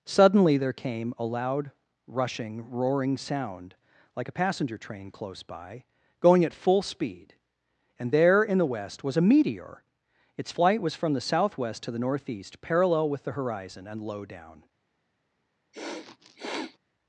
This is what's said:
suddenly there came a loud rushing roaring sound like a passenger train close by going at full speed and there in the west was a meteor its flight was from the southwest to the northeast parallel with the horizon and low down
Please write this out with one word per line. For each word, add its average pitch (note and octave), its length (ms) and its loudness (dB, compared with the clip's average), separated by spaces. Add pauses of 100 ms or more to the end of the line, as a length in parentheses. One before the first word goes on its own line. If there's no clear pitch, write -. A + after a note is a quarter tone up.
suddenly F#3+ 520 6
there C3 160 0
came A#2 440 -6
a A#2 80 -4
loud C3 460 -4 (360)
rushing A#2 640 -6
roaring C3 480 0
sound G2+ 580 -8 (400)
like B2 120 -6
a - 100 -10
passenger D#3 400 -2
train G2 340 -14
close F#2+ 320 -12
by F2+ 400 -16 (360)
going F3+ 240 8
at D3+ 100 0
full F#3+ 280 2
speed F#2 540 -10 (640)
and A#2+ 140 -2
there F3 300 6
in G3+ 160 0
the F3 80 4
west G#2 380 -6
was C#3 140 -2
a E3 40 4
meteor C3+ 640 2 (540)
its - 160 -10
flight F#3+ 320 2
was D#3+ 120 -2
from D#3 200 0
the B2 60 -2
southwest D#3+ 600 -2
to - 80 -8
the A#2 80 -6
northeast B2+ 600 -6
parallel E3 480 2
with C#3 140 -6
the C#3+ 80 -6
horizon G#2 560 -8
and G#2+ 160 -10
low G#2 220 -8
down E2 400 -20 (2500)